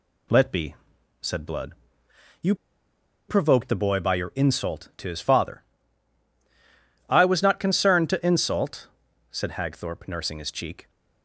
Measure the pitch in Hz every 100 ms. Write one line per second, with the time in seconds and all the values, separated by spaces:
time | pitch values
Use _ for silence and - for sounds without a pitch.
0 | _ _ _ 117 - 90 78 - _ _
1 | _ _ - 85 78 76 67 - _ _
2 | _ _ - _ 175 208 _ _ _ _
3 | _ _ _ 104 151 127 - 98 101 98
4 | 90 92 90 - 139 - 95 78 - -
5 | 92 82 - 131 95 - _ _ _ _
6 | _ _ _ _ _ _ _ _ _ _
7 | - 139 180 180 196 - 190 185 196 180
8 | 165 185 175 175 - 87 - - - _
9 | _ _ _ - 87 - 82 - 85 85
10 | - 85 - 78 76 - 80 - _ _
11 | _ _